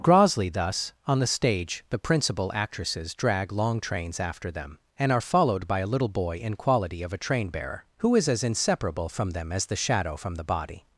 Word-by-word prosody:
Grosley 170 - +7
thus, - - -2
"On 135 -1 +3
the 130 - +2
stage 100 - +1
the - - -1
principal 130 - +1
actresses 95 -5 -3
drag 100 -6 0
long 110 +3 0
trains 85 -4 -5
after 90 -1 -5
them, 75 -3 -10 0.2
and 135 -1 +2
are 120 -2 +4
followed 120 - +3
by 95 0 0
a 95 - -2
little 130 +3 +1
boy 90 -5 -3
in 110 +3 -5
quality 95 -8 +1
of 90 - -8
a - - -5
train 120 -9 -1
bearer, 75 -6 -7
who 235 +2 +3
is 215 -8 +5
as 125 -3 +2
inseparable 110 -7 0
from 95 -4 -3
them 85 -1 -7
as 95 0 -1
the - - -3
shadow - - 0
from 100 -4 -7
the 80 -1 -9
body. - - -4
100 Hz, 210 wpm, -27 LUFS, 85-125 Hz, 0.2 s, Grosley